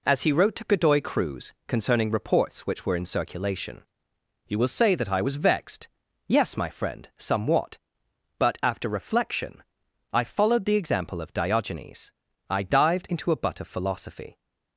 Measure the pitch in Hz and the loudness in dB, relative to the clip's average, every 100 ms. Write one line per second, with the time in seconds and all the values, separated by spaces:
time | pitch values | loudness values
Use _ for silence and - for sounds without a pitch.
0 | - 139 160 143 208 - - 190 160 147 | 2 2 2 4 2 0 0 4 4 4
1 | - - 82 65 - _ - 117 117 117 | 0 -2 -2 -4 -10 _ -4 -2 2 2
2 | 110 107 - 170 101 - - 95 - 87 | 2 -2 2 2 2 -4 -6 -4 -2 -2
3 | 90 95 82 87 98 95 - 57 _ _ | -2 -4 -4 -4 -4 -4 -8 -12 _ _
4 | _ _ _ _ _ 208 247 - 226 160 | _ _ _ _ _ 0 0 2 2 2
5 | 104 95 113 143 175 92 - - - _ | 0 0 -2 0 0 0 -4 -12 -12 _
6 | _ _ - 254 247 113 82 - 95 55 | _ _ 0 0 2 -2 -6 -4 -6 -6
7 | - _ - 110 113 156 - - _ _ | -16 _ -2 -2 2 0 0 -16 _ _
8 | _ _ _ _ 120 - 131 117 110 101 | _ _ _ _ 0 2 -2 -2 -4 -4
9 | - 226 - - - - _ _ _ _ | 0 -2 0 -6 -8 -12 _ _ _ _
10 | _ 117 120 - 214 233 196 208 180 101 | _ -2 -2 0 2 2 2 0 0 -2
11 | 87 87 80 - 90 110 107 80 50 - | -2 -6 -4 -2 0 0 -2 -8 -8 -10
12 | - _ _ _ _ 98 98 139 156 180 | -12 _ _ _ _ -4 2 4 4 2
13 | - 170 - 160 92 - 87 92 95 92 | -2 -4 0 0 -2 -4 -8 -4 -4 -4
14 | - - - _ _ _ _ | -8 -10 -14 _ _ _ _